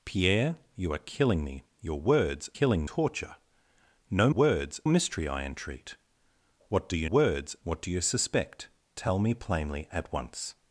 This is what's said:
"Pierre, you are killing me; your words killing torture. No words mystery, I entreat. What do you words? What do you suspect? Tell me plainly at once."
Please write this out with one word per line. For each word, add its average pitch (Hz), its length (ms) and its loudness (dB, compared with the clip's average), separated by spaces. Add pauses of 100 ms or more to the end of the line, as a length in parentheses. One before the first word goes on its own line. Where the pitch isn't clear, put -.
"Pierre, 104 540 2 (180)
you 87 180 -2
are - 180 -8
killing 104 320 4
me; 69 200 -8 (160)
your 80 200 -4
words 82 540 2
killing 104 320 2
torture. - 520 -4 (760)
No 101 200 4
words 104 560 2
mystery, 156 400 2
I 69 180 -4
entreat. 67 520 -12 (720)
What 95 200 0
do 87 80 -2
you 80 120 0
words? 80 580 2
What 82 200 -4
do 87 80 -6
you 90 100 0
suspect? - 680 -2 (260)
Tell 95 240 0
me 113 160 2
plainly 76 560 -4
at 82 200 -6
once." - 440 -8 (160)